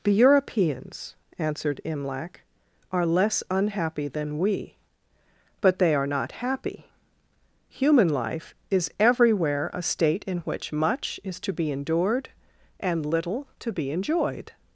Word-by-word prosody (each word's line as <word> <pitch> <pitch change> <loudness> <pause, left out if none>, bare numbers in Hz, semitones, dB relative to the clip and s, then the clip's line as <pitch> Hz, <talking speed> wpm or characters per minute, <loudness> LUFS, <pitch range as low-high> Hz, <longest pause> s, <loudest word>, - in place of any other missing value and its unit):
"The 205 - +4
Europeans," 220 - +3 0.2
answered 150 -3 -2
Imlac, 145 +2 -5 0.5
"are 180 -2 +1
less 185 +6 +2
unhappy 185 -6 -1
than 150 +1 -4
we, 200 +3 -1 0.9
but 185 -2 +5
they 175 -4 +4
are 140 -1 +1
not 140 -1 -2
happy. 260 +2 -5 0.8
Human 270 - +5
life 155 +3 -3 0.2
is 185 -3 +2
everywhere 215 - +4
a 180 - -5
state 160 +3 +1
in 185 -2 -3
which 165 - -5
much 160 - -1
is 185 -2 -7
to 195 - -3
be 165 -4 -2
endured 165 - 0 0.5
and 170 -5 -1
little 170 - -1
to 230 - -4
be 145 -9 -3
enjoyed." 195 - -2
175 Hz, 130 wpm, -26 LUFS, 150-210 Hz, 0.9 s, but